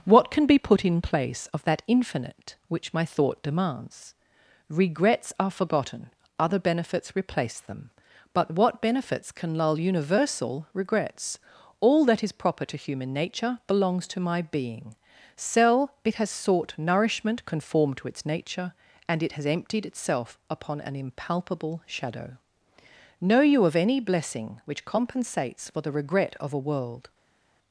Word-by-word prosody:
What 225 +6 +9
can 300 -1 +4
be 295 -2 +10
put 210 -7 +4
in 175 -3 +3
place 160 -6 -2
of 155 -3 -5
that 155 -2 +2
infinite 225 - -1
which 165 - -5
my 165 - +1
thought 150 -3 0
demands? 155 -4 -4 0.5
Regrets 180 +4 +2
are 195 - +1
forgotten, 160 -10 -2 0.3
other 165 +5 +3
benefits 175 +1 -2
replace 160 - -3
them, - - -14 0.4
but - - +2
what 235 +7 +3
benefits 240 +3 -1
can 165 -3 -5
lull 155 -1 +2
universal 175 - 0
regrets? 200 +2 -2 0.4
All 295 +7 +7
that 225 -2 +4
is 210 - -1
proper 180 -2 -2
to 150 - -9
human 130 -2 -6
nature 230 - -2
belongs 185 -3 +1
to 190 - -6
my 175 0 0
being; 120 -9 -7 0.4
cell 235 +4 +4
it 220 -1 +1
has 215 -3 -1
sought 180 -5 0
nourishment 210 +7 +1
conformed 150 -3 0
to - - -9
its - - -10
nature, 170 +3 -5 0.3
and 165 -1 0
it - - -2
has 145 0 -7
emptied 175 +8 -1
itself 120 -1 -4
upon 155 -1 -6
an 140 -2 -9
impalpable 165 +5 -5
shadow. 125 -1 -8 0.8
Know 220 +9 +6
you 285 -8 +7
of 170 - +2
any 225 +11 +4
blessing 145 - -3
which 145 - -8
compensates 235 - -3
for 155 - -5
the 155 -1 -5
regret 150 +7 0
of 145 - -7
a - - -1
world 130 -4 -5
170 Hz, 150 wpm, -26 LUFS, 150-210 Hz, 0.8 s, be